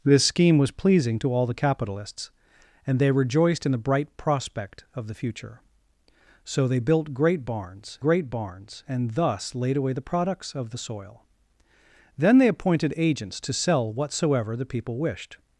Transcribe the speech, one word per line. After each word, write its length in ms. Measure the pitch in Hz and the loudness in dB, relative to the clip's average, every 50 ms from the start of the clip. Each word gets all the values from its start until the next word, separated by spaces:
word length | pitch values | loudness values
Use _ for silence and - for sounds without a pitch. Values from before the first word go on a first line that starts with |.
| _ | _
This 220 | 135 139 135 - | 6 6 6 6
scheme 320 | - - - 175 170 160 | 2 2 4 4 6 6
was 140 | 147 139 131 | 6 4 2
pleasing 480 | - - - 190 190 180 127 120 113 110 | -2 0 2 4 4 4 4 2 -2 -2
to 140 | - 135 123 | -2 -2 0
all 120 | 123 127 | 0 0
the 80 | 120 120 | -2 -2
capitalists 760 | - - 143 139 - 120 101 98 101 104 - - - - - _ _ _ _ _ _ _ _ _ _ _ | 0 0 0 0 0 -4 -6 -6 -10 -12 -14 -14 -14 -16 -16 _ _ _ _ _ _ _ _ _ _ _
and 100 | - 131 | -2 0
they 140 | 123 143 139 | 2 2 4
rejoiced 560 | 131 135 135 123 120 156 170 170 165 - - | 4 2 2 2 2 2 4 4 2 0 -2
in 40 | 147 | -2
the 60 | 131 | -2
bright 400 | 120 107 139 135 139 147 _ _ | -2 0 0 0 0 -2 _ _
prospect 680 | - - 160 147 131 - - _ 117 101 - - - _ _ _ | -6 -2 -2 -2 -2 -4 -8 _ -10 -12 -12 -16 -20 _ _ _
of 100 | 127 113 | -12 -10
the 80 | 107 110 | -10 -10
future. 480 | - - 120 107 - - 107 110 - _ _ _ _ _ _ _ _ _ _ _ _ _ _ _ _ _ | -6 -6 -6 -6 -8 -16 -18 -20 -20 _ _ _ _ _ _ _ _ _ _ _ _ _ _ _ _ _
So 240 | - - 143 135 | -6 -2 0 0
they 120 | 123 127 127 | 2 0 0
built 340 | 113 131 160 160 156 151 135 | 2 2 2 2 0 -4 -4
great 320 | 120 151 165 185 160 120 | 0 2 2 2 0 -4
barns 540 | 120 117 107 90 87 92 98 - - - _ | -6 -8 -8 -8 -12 -16 -18 -18 -18 -14 _
great 320 | 131 151 170 185 156 117 | 0 2 2 2 0 -4
barns 540 | 123 117 107 95 90 92 101 - - - _ | -6 -6 -6 -8 -10 -14 -18 -18 -20 -18 _
and 280 | - 131 123 123 113 110 | -6 -4 -2 -2 -2 0
thus 400 | 160 170 143 107 95 - - - | 0 0 0 -2 -4 -8 -10 -6
laid 200 | 127 123 127 135 | -4 -2 0 0
away 180 | 143 135 135 127 | 0 -2 -2 -4
the 80 | 131 | -6
products 520 | - - - 175 175 190 185 _ - - - | -6 -4 -4 -2 -2 -2 -4 _ -10 -12 -10
of 160 | 143 123 110 | -10 -10 -8
the 80 | 117 | -10
soil. 460 | 120 - - 113 104 98 95 107 - _ _ _ _ _ _ _ _ _ _ _ _ _ _ _ _ _ _ _ | -12 -10 -10 -10 -12 -12 -16 -20 -20 _ _ _ _ _ _ _ _ _ _ _ _ _ _ _ _ _ _ _
Then 220 | - 147 196 240 | 2 4 8 8
they 100 | 262 269 | 8 8
appointed 460 | 233 180 - - 190 170 151 165 147 - | 6 4 2 2 2 2 4 2 -2 0
agents 440 | 165 165 165 143 - 107 92 - - | 0 0 0 0 -2 -6 -12 -12 -10
to 120 | - - 131 | -8 -6 -4
sell 380 | - - 180 170 135 117 110 | -2 0 2 2 2 0 -2
whatsoever 640 | 107 120 147 143 - - 180 151 139 123 107 107 113 | -4 -4 -6 -4 -2 -2 0 2 2 2 0 -2 -4
the 120 | 120 135 | -6 -6
people 300 | 131 - 117 - - 117 | -6 -6 -6 -6 -6 -6
wished. 400 | 123 160 151 95 - - _ - _ _ _ _ | -4 -4 -4 -4 -6 -12 _ -20 _ _ _ _